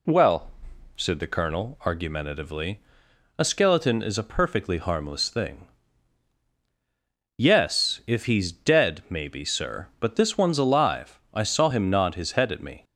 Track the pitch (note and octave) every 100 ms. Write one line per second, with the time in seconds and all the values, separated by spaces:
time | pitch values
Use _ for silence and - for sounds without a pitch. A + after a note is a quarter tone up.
0 | - E3+ A#2 E2 - - - - - -
1 | - E2 E2 - E2 E2 A2+ D3 F#2 E2
2 | E2 D#2 D2 D2 D#2 D2+ E2 G#2+ _ _
3 | _ _ _ - D#3+ - G3 E3+ C3 A2+
4 | G#2 G2+ G#2 - F3+ - - E2+ F2+ D#2+
5 | D2 C#2+ - A#2 F2+ C#2 - _ _ _
6 | _ _ _ _ _ _ _ _ _ _
7 | _ _ _ - C3+ G#3 D#2+ - - -
8 | - A2+ - G#2+ F2+ - - D#3 G#2 D2
9 | - E2+ D2 C#2 D2+ - C2+ G#1 F#2+ _
10 | A2+ - A3 - F3+ D3 C3 C#3+ C3 C2
11 | - - _ G#2+ G#2+ - D#3 B2 F#2+ G2
12 | F2+ F2+ E2+ - B2+ - C#2+ C2 _